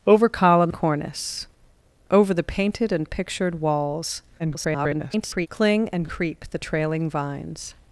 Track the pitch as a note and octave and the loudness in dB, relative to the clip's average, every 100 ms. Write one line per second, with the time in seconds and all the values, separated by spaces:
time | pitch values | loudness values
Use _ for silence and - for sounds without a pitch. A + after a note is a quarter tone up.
0 | - G#3 A3+ - F3+ F3 E3+ - E3 D3 | 8 6 6 4 6 6 4 0 0 0
1 | - - - - - _ - _ _ _ | -4 -10 -10 -10 -14 _ -20 _ _ _
2 | _ G3 G3 E3+ E3+ - G3+ - A3 E3+ | _ 4 4 0 -2 -2 -2 0 -2 -2
3 | D#3 - F#3 - F3+ E3+ D#3 D3 D3 D3+ | -2 -6 -6 -4 -4 0 0 0 -2 -4
4 | E3 - _ - E3 - E3 D3 D3 D3+ | -8 -10 _ -6 -6 -2 -4 -2 0 -2
5 | C#3 G#3+ - - E3+ - G#3+ G#3+ A3+ F3+ | -2 -6 -4 -6 -6 0 2 2 0 -4
6 | E3+ - E3+ - - - - D#3+ D#3 D#3+ | -6 -4 -4 -4 -10 -10 -4 -2 -2 -2
7 | D#3+ D3+ C#3+ C#3 D#3+ D#3+ - - _ | -2 -4 -6 -8 -10 -12 -16 -18 _